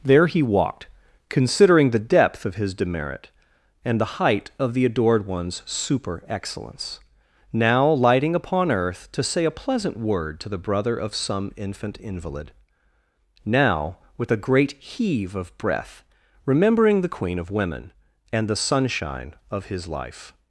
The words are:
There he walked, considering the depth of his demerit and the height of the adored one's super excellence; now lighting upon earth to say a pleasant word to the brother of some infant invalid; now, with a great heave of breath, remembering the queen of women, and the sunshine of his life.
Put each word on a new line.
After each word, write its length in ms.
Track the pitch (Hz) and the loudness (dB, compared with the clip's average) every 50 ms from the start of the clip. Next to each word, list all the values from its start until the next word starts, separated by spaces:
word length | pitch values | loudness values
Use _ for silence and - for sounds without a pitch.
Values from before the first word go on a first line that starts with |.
| - | 6
There 240 | 135 135 147 175 | 6 6 6 6
he 140 | 170 - 175 | 6 2 0
walked, 460 | 143 117 98 95 80 - - _ - - - - _ _ _ _ _ _ | 2 2 2 2 2 0 -4 _ -20 -20 -20 -20 _ _ _ _ _ _
considering 600 | - 147 131 123 - - 202 185 175 160 143 131 | 0 2 2 2 6 6 8 8 8 6 6 4
the 80 | 117 110 | 2 0
depth 460 | 110 117 - 175 113 - - - - | 0 4 4 4 4 4 0 -4 -8
of 100 | 107 92 | -8 -4
his 180 | 104 104 98 90 | -4 -4 -4 -2
demerit 560 | - 98 87 87 80 73 71 64 - - - _ _ _ _ _ _ _ _ _ _ _ | -4 -4 -2 -2 -4 -6 -6 -8 -12 -14 -20 _ _ _ _ _ _ _ _ _ _ _
and 140 | 123 117 107 | -2 0 0
the 160 | 110 - - | 0 -2 -2
height 360 | - 185 147 110 101 - - _ - | 0 2 2 2 0 -4 -10 _ -4
of 140 | 135 123 117 | -4 -2 0
the 120 | 131 127 | 0 0
adored 400 | 120 110 127 113 113 117 110 101 | 0 2 2 2 4 2 2 0
one's 340 | 98 92 87 87 90 - - - | -2 -6 -4 -4 -6 -8 -10 -10
super 560 | - - - - - 147 123 - - 85 - - | -8 -8 -8 -2 -2 -2 -2 -2 -6 -10 -10 -8
excellence; 720 | - 110 98 - - - - 55 - - - - - - - - _ _ _ _ _ _ _ _ _ - | -8 -8 -8 -8 -10 -10 -10 -12 -14 -12 -12 -12 -12 -12 -14 -18 _ _ _ _ _ _ _ _ _ -2
now 340 | 113 113 113 120 127 139 | 2 2 4 4 4 4
lighting 460 | 151 160 131 120 120 123 131 139 160 170 | 4 4 4 4 4 4 4 2 0 -2
upon 380 | 170 - - 185 185 180 170 | -4 -4 -2 -2 0 2 2
earth 380 | 120 95 90 90 90 - - - | 0 0 0 -2 -4 -8 -16 -10
to 100 | - - | -6 -6
say 240 | 135 - - 180 165 | -4 -2 -2 0 -2
a 80 | 156 156 | -2 -2
pleasant 420 | - - - 262 247 196 160 - | -4 -6 -4 -4 -2 -2 -4 -6
word 440 | - 113 107 104 87 80 78 78 76 | -4 -2 -2 -2 -2 -2 -6 -8 -10
to 100 | - 104 | -10 -8
the 80 | 101 | -8
brother 400 | 90 87 104 101 101 101 117 117 | -6 -4 -2 -2 0 0 -2 -4
of 160 | - 104 107 - | -4 -6 -6 -6
some 380 | - - - 104 98 98 98 - | -6 -4 -4 -4 -4 -4 -6 -8
infant 440 | - 101 98 98 - - 104 98 - | -8 -8 -8 -8 -8 -10 -10 -10 -10
invalid; 520 | - 110 95 87 82 82 69 71 76 - _ _ _ _ _ _ _ _ _ _ _ _ _ _ _ _ _ _ _ | -12 -10 -10 -8 -8 -8 -10 -10 -12 -14 _ _ _ _ _ _ _ _ _ _ _ _ _ _ _ _ _ _ _
now, 540 | 107 110 135 143 117 87 78 73 87 92 _ _ _ _ | 0 4 4 4 4 2 0 -2 -6 -8 _ _ _ _
with 140 | - 120 - | -8 -2 -2
a 120 | 117 104 - | -2 -2 0
great 280 | - 131 135 143 135 | 2 2 2 2 2
heave 640 | - _ - - - - 233 202 151 113 95 90 101 | -4 _ -18 -16 -6 -4 -2 0 0 -2 -4 -4 -6
of 200 | 95 90 - _ - | -8 -8 -8 _ -6
breath, 440 | - 101 76 52 - - - - _ _ _ _ _ _ _ _ _ | -2 -2 -2 -2 -4 -10 -20 -20 _ _ _ _ _ _ _ _ _
remembering 540 | 135 135 151 190 220 233 226 220 214 208 196 | 0 2 4 4 4 4 4 4 4 4 2
the 140 | 180 175 - | 0 -2 -4
queen 220 | - 107 87 90 | -4 -4 -4 -4
of 140 | 87 82 85 | -4 -6 -4
women, 420 | 98 107 98 87 73 60 60 - _ _ _ _ _ _ _ _ - | -2 -2 -2 -2 -4 -8 -12 -16 _ _ _ _ _ _ _ _ -2
and 140 | 110 110 | -2 0
the 80 | 104 107 | 0 -2
sunshine 800 | - - - 147 135 131 123 - - - 76 67 64 64 71 - _ _ _ | -2 0 0 0 0 0 0 -2 -4 -6 -6 -8 -8 -10 -12 -16 _ _ _
of 160 | 107 101 - | -8 -8 -8
his 200 | - 101 90 82 | -8 -10 -10 -8
life. 460 | 85 78 69 64 62 - - - - _ _ _ _ | -8 -8 -8 -8 -10 -14 -18 -20 -20 _ _ _ _